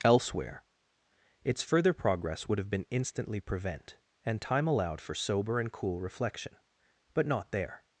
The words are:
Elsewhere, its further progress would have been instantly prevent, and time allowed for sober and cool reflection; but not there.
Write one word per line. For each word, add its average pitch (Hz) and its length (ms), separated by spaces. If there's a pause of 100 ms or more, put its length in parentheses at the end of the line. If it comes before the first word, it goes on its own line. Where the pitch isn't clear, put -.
Elsewhere, 117 600 (760)
its - 200
further 170 300
progress 85 540
would 104 100
have 98 120
been 98 200
instantly 113 500
prevent, 92 580 (280)
and 113 160
time 143 260
allowed 92 340
for - 120
sober 107 460
and 117 120
cool 90 280
reflection; - 560 (580)
but 156 140
not 120 240
there. - 320 (160)